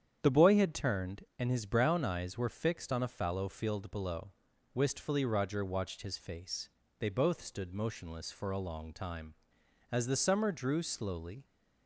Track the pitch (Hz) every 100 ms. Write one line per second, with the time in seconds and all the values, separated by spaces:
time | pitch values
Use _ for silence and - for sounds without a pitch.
0 | _ _ 143 131 180 208 190 - 135 98
1 | 92 101 - - 123 127 104 117 131 170
2 | 120 90 90 101 120 - 165 170 - 123
3 | 123 - 87 92 98 - 110 104 98 104
4 | 92 82 92 _ _ _ _ 120 139 -
5 | - 143 131 107 98 104 95 95 92 -
6 | 101 - - 85 90 - - _ _ _
7 | 107 98 156 175 - - 90 95 110 -
8 | 85 82 - - 101 98 90 80 80 -
9 | 92 82 78 - _ _ _ _ _ 123
10 | 120 135 - 196 214 160 131 156 165 -
11 | 104 87 82 113 - _ _ _